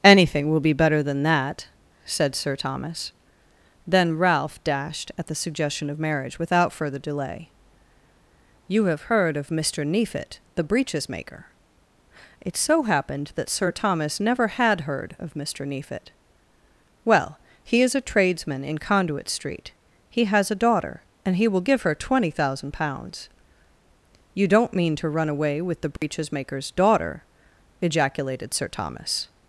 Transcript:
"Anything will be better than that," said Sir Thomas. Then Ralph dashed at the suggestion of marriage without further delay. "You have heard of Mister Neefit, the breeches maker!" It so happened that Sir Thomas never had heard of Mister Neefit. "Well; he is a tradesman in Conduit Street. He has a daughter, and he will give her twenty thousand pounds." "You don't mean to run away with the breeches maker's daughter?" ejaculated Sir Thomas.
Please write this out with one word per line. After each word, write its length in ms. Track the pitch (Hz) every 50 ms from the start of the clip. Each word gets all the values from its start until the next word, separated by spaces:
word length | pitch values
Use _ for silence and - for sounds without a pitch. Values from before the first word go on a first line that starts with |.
| -
"Anything 460 | 196 202 196 175 151 - 147 143 151
will 100 | 156 160
be 140 | 139 156 147
better 300 | 143 160 156 156 151 143
than 180 | 147 139 139 143
that," 440 | 156 165 143 131 143 - - - - _ _ _ _ _ _ _
said 280 | - - - 156 139 135
Sir 220 | - - 143 135
Thomas. 580 | - - 135 135 131 127 160 165 - - - _ _ _ _ _ _ _ _ _ _ _ _ _ _ _
Then 320 | 175 180 185 175 170 160
Ralph 460 | 156 180 180 170 143 143 151 - - _
dashed 480 | 160 143 139 139 143 151 - - - -
at 100 | - 175
the 80 | - 156
suggestion 540 | - - 175 151 - 156 147 - - 151 143
of 100 | 147 151
marriage 400 | 156 156 151 139 131 127 - -
without 340 | 165 - 180 175 175 - -
further 260 | - 156 147 135 139
delay. 500 | - 151 147 143 139 131 - - 165 _ _ _ _ _ _ _ _ _ _ _ _ _ _ _ _ _ _ _ _ _ _ _ _
"You 180 | - 185 220 214
have 180 | 185 156 147 -
heard 340 | - 233 214 185 165 147
of 140 | 147 139 -
Mister 320 | 160 160 156 - - - 147
Neefit, 560 | 147 170 220 233 - - - - _ - - _ _ _
the 80 | - 165
breeches 440 | 147 208 254 262 - - 151 -
maker!" 400 | - 120 80 - - - - - - _ _ _ _ _ _ _ _ _ _ _ _ _ - - - _ _
It 180 | - 185 -
so 260 | - - - 311 330 277
happened 480 | 214 175 143 - - 139 143 147 - -
that 140 | - 131 -
Sir 220 | - - 196 175
Thomas 480 | 170 - - 202 185 160 151 151 - -
never 280 | 196 220 247 247 233
had 340 | 202 - - 240 226 208 170
heard 340 | 139 147 143 135 - - - -
of 160 | - 156 -
Mister 300 | 151 143 - - - 139
Neefit. 460 | 143 139 135 143 - - - _ - _ _ _ _ _ _ _ _ _ _ _ _ _ _ _ _ _ _ _
"Well; 340 | 226 220 160 - - 151 _ _ _ _ _ _
he 200 | - - 240 254
is 100 | 254 -
a 80 | 277
tradesman 600 | - - - 214 190 180 180 165 - - 139 131 139
in 160 | 139 156 151
Conduit 500 | - - 202 196 185 165 147 - - -
Street. 420 | - - - 139 - - _ - _ _ _ _ _ _ _ _
He 160 | - 233 233
has 240 | 196 214 208 190 -
a 60 | 214
daughter, 480 | 185 233 233 226 180 - 73 - - _ _ _ _ _
and 120 | 190 185
he 120 | 175 220
will 140 | 226 190 185
give 220 | 180 269 277 247
her 120 | - 170 151
twenty 360 | - - - 262 262 220 160
thousand 420 | - - 151 135 135 - - 139
pounds." 560 | - - 160 147 135 131 - - - - - - _ _ _ _ _ _ _ _ _ _ _ _ _ _ _ _ _ _ _ _
"You 160 | _ 190 196 170
don't 240 | 196 220 240 -
mean 240 | - 190 170 165 156
to 140 | 147 - 156
run 180 | 147 160 160 156
away 320 | 147 143 151 147 143 151
with 220 | 180 180 165 -
the 80 | - 147
breeches 420 | - - 156 147 - - 156 -
maker's 380 | - 143 131 - 143 135 135 -
daughter?" 560 | _ - 185 214 220 170 82 82 73 - _ _ _ _ _ _ _ _ _ _ _ _
ejaculated 720 | - 170 151 165 143 135 - - 139 135 131 123 - - -
Sir 140 | - 127 -
Thomas. 600 | - - 98 73 62 - - - - - - - _ _ _